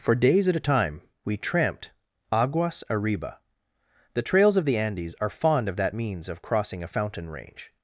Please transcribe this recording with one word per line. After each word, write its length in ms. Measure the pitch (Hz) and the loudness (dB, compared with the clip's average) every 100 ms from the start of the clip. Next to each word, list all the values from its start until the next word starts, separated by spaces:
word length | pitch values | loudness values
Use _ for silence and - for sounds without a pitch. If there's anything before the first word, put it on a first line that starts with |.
For 140 | - | 2
days 320 | 120 127 180 185 | 4 4 4 2
at 80 | |
a 40 | 165 | 0
time 420 | - 135 85 76 _ _ | 2 2 0 -4 _ _
we 140 | - 107 | -6 -4
tramped" 540 | - 175 120 - - _ _ _ _ | -2 0 0 -2 -16 _ _ _ _
aguas 520 | 113 127 160 170 - - | 0 0 0 -2 -4 -4
arriba." 480 | 107 107 98 73 - _ _ _ _ _ _ _ | -2 0 -2 -6 -12 _ _ _ _ _ _ _
The 80 | - | -6
trails 340 | - 190 208 196 | 2 4 6 4
of 80 | |
the 100 | 147 | 2
Andes 380 | 113 110 92 85 - | 0 0 -2 -6 -4
are 80 | 107 | -4
fond 400 | - 160 147 104 | 0 0 2 0
of 60 | |
that 200 | 90 95 | -2 -2
means 360 | 110 113 92 82 | -2 -6 -6 -8
of 120 | 82 | -10
crossing 400 | - 110 104 90 | -2 -2 -2 -8
a 60 | 85 | -6
fountain 400 | 113 107 - 82 | -4 -4 -6 -10
range. 460 | 76 - - - _ | -12 -14 -20 -20 _